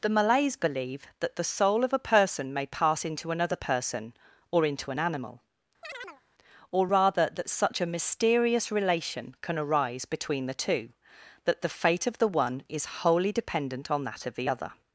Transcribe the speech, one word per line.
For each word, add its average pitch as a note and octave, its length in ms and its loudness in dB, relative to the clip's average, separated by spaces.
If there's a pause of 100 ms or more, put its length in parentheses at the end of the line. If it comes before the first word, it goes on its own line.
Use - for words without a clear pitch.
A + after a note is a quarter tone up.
The G#3+ 80 0
Malays A3+ 460 4
believe C3 500 -4 (140)
that - 160 -4
"the F3 80 -4
soul G#3 400 2
of B3+ 100 0
a C4 140 -4
person E3 480 4
may C#3 100 -2
pass D#3 400 0
into D#3+ 240 -6
another E3+ 260 0
person A#2+ 600 -4 (340)
or E3 160 4
into C#3+ 240 -4
an C3+ 100 -4
animal, C3+ 440 -4 (1300)
or F#3 160 2
rather F#3+ 460 4
that - 180 -8
such - 320 -2
a F3 60 0
mysterious A#3 840 0
relation E3+ 680 -2
can - 160 -4
arise C#3+ 480 0
between C#3 420 -4
the C3 120 -6
two B2+ 320 -2 (540)
that - 180 0
the E3+ 60 -2
fate F3 400 0
of A3+ 100 -6
the A3 100 2
one C3+ 400 0
is - 360 -8
wholly F3 260 4
dependent C#3 580 -4
on D3 140 0
that A#2 240 -8
of A#2 80 -6
the B2+ 160 -2
other." - 280 -4 (180)